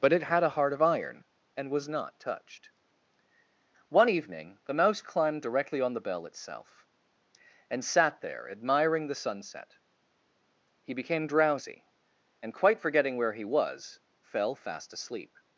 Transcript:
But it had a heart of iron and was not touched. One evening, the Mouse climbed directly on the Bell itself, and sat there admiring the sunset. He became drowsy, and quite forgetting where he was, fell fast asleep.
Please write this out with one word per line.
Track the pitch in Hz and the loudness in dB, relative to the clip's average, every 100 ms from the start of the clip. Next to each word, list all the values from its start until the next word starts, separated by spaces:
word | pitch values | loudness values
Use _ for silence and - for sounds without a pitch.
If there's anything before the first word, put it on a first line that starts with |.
But | 139 | 6
it | 170 | 4
had | 147 170 | 2 2
a | 165 | 2
heart | 151 139 | 2 0
of | 139 | 4
iron | 160 147 71 58 _ _ _ | 4 4 -2 -12 _ _ _
and | - 139 | -10 -4
was | 143 139 | -4 -2
not | 151 - _ | -6 -6 _
touched. | 135 95 _ - - _ _ _ _ _ _ _ _ _ _ _ _ | -8 -8 _ -20 -20 _ _ _ _ _ _ _ _ _ _ _ _
One | 165 240 | 6 6
evening, | 180 101 82 80 98 | 4 -4 -12 -14 -16
the | - | -6
Mouse | 147 190 202 | 2 2 2
climbed | - 175 156 151 | -4 0 0 -2
directly | 131 127 143 143 | -2 -2 -2 -2
on | 127 | -2
the | 117 | -2
Bell | 98 87 | -6 -6
itself, | 85 - - 62 - _ _ _ _ _ _ _ - _ _ | -8 -16 -14 -16 -16 _ _ _ _ _ _ _ -20 _ _
and | 123 | -6
sat | 120 - 156 - | 2 4 4 0
there | 82 62 60 | -10 -10 -12
admiring | 101 123 143 160 160 147 | -8 0 2 2 0 -2
the | |
sunset. | 139 120 101 98 - - _ _ _ _ _ _ _ _ _ _ _ | -6 -6 -8 -12 -16 -18 _ _ _ _ _ _ _ _ _ _ _
He | - | -10
became | 131 127 165 156 | -10 -4 -4 0
drowsy, | 147 156 143 - - _ _ _ _ _ _ | 4 4 2 -4 -16 _ _ _ _ _ _
and | 113 | -12
quite | - 196 220 | 2 4 4
forgetting | 165 147 135 123 | 2 2 2 0
where | 113 | -2
he | 107 | -2
was, | 104 143 80 67 - - _ _ | -2 0 0 -4 -14 -20 _ _
fell | _ 110 104 | _ -2 -2
fast | 135 101 78 - | -4 -10 -10 -12
asleep. | - - 117 - _ _ | -14 -10 -10 -12 _ _